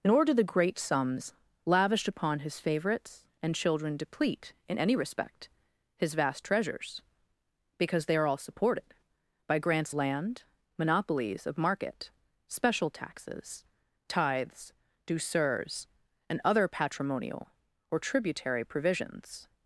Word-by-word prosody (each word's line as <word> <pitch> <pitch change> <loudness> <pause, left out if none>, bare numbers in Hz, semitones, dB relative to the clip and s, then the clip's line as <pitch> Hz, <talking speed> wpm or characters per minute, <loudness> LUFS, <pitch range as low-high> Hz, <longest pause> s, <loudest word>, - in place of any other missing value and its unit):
Nor 240 +11 +7
do 310 - +5
the 235 -4 +6
great 180 -2 +2
sums 130 -2 0 0.3
lavished 195 +5 +5
upon 155 -6 -1
his 150 0 -7
favorites 165 +8 -2
and 160 0 -1
children 155 -4 0
deplete, 305 - -3
in - - -2
any - - +4
respect, - - -5 0.5
his 165 -4 -1
vast 145 -3 +1
treasures, 210 +3 -1 0.8
because 170 -3 +1
they 165 - +3
are 155 -1 +4
all 140 -1 +2
supported - - -1 0.5
by 150 - +3
grants 155 -2 +1
land, 145 - -1 0.3
monopolies 160 - +1
of - - -4
market, 175 +4 -1 0.4
special 210 -10 +2
taxes, - - -11 0.4
tithes, 130 -2 0 0.3
douceurs, 165 -2 0 0.4
and - - -2
other 210 -3 +6
patrimonial 140 -4 -3 0.4
or 160 - +2
tributary 145 - 0
provisions. 175 +7 -2
160 Hz, 120 wpm, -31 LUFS, 145-190 Hz, 0.8 s, Nor